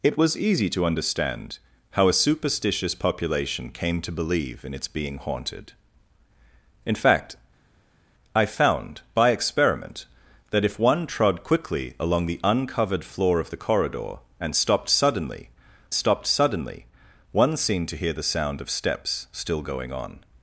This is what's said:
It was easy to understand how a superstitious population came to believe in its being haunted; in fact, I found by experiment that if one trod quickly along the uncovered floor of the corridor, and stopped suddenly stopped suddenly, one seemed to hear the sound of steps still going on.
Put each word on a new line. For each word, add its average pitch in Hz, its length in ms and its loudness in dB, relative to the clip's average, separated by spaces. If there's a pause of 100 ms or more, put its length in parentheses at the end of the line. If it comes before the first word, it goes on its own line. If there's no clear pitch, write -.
It 147 140 2
was 156 200 2
easy 180 340 2
to 90 140 0
understand 73 720 -2 (320)
how 98 160 4
a 92 60 6
superstitious 135 840 0
population 73 720 -2
came 85 320 -2
to 87 100 -8
believe 80 540 -4
in 67 80 -8
its 67 140 -8
being 71 300 -6
haunted; 62 560 -8 (1120)
in 107 80 0
fact, 107 400 4 (1000)
I 110 120 4
found 82 560 0 (100)
by 117 160 6
experiment - 760 0 (460)
that 104 120 4
if - 140 0
one 135 280 4
trod 98 380 2
quickly 76 560 0
along 87 240 2
the 85 180 -4
uncovered 107 640 0
floor 90 360 2
of 78 100 -6
the 76 80 -8
corridor, 67 640 -2 (200)
and 80 160 -4
stopped - 320 2
suddenly 78 600 0 (440)
stopped - 320 2
suddenly, 90 600 0 (460)
one 135 240 4
seemed 87 320 0
to 82 80 -8
hear 82 160 0
the 76 100 -6
sound 73 380 -2
of 65 100 -8
steps - 640 -4
still - 280 -4
going 65 300 -6
on. 60 320 -10 (200)